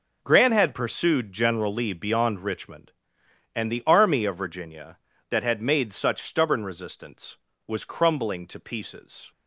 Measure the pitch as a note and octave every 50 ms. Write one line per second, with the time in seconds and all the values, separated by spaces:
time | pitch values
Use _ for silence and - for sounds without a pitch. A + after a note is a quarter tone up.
0 | _ _ _ _ _ - D3 F#3+ B3 B3+ A3+ G#3+ F#3+ D3 - - B2 A2+ - -
1 | - E3+ D#3+ C3 A#2 G2+ F#2 G2 A#2 A#2 A#2 A2+ G#2+ G#2 G#2 A#2 B2 G#2 F#2+ E2
2 | F#2 G#2 A2 A2+ A#2+ A#2 G#2 F#2 F2+ G2+ F#2 - - - E2 D2 - _ _ _
3 | _ _ _ _ _ _ _ _ _ _ _ A2+ A2+ A2+ A#2+ A#2+ - D#3+ E3 G3
4 | G#3+ F#3+ D#3 A#2+ G#2+ G2+ F2+ F2 F#2+ F2+ D#2+ F2+ E2+ D#2+ D#2+ D#2 D2 D#2+ E2+ _
5 | _ _ _ _ _ _ - A2 G#2+ A#2+ A#2 G#2 A2 B2+ D#3 D3 B2 G#2+ - -
6 | - B2+ A2 - - - - D#3+ D#3+ D3+ D3 A#2 G#2+ F#2+ F2 E2 F2+ D#2+ - _
7 | - D2+ C#2 - - - - _ _ _ _ _ _ - A2 G#2+ - - - -
8 | E3 E3+ D#3+ C3+ A#2+ G#2+ F#2+ F2 F2 F2 - G2+ _ - B2 A2 G2 - - -
9 | - _ - - - - _ _ _